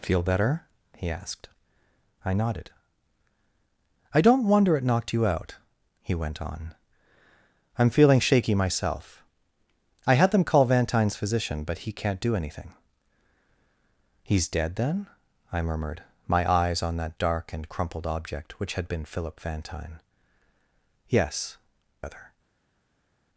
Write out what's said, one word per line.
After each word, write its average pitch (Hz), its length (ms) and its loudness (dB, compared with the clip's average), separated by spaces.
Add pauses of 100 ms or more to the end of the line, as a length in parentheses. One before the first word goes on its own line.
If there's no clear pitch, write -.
"Feel 90 220 0
better?" 101 420 0 (300)
he 85 160 -6
asked. - 380 -12 (760)
I 95 80 0
nodded. 110 380 -4 (1400)
"I 151 80 6
don't 240 260 6
wonder 202 280 6
it 131 80 -2
knocked 117 300 0
you 113 120 2
out," 85 320 -2 (440)
he 92 140 -2
went 78 260 -6
on. 80 340 -10 (1000)
"I'm 120 120 4
feeling 139 300 6
shaky 117 360 2
myself. 92 680 -4 (840)
I 175 80 4
had 180 160 4
them 190 120 4
call 143 220 4
Vantine's 117 500 2
physician 101 480 -4
but 85 160 -6
he 110 120 -8
can't 101 280 -6
do 120 160 0
anything." 78 380 -8 (1500)
"He's 92 240 2
dead, 82 280 -4
then?" 170 320 -2 (440)
I 85 100 -2
murmured, 80 420 -4 (240)
my 87 220 0
eyes 87 320 2
on 85 160 -4
that 80 200 -8
dark 82 340 -2
and 78 160 -10
crumpled 85 380 -6
object 80 540 -8
which 98 140 -6
had 87 140 -6
been 80 180 -6
Philip - 340 -8
Vantine. 78 600 -10 (1080)
"Yes - 500 -2 (440)
other." - 320 -16 (1040)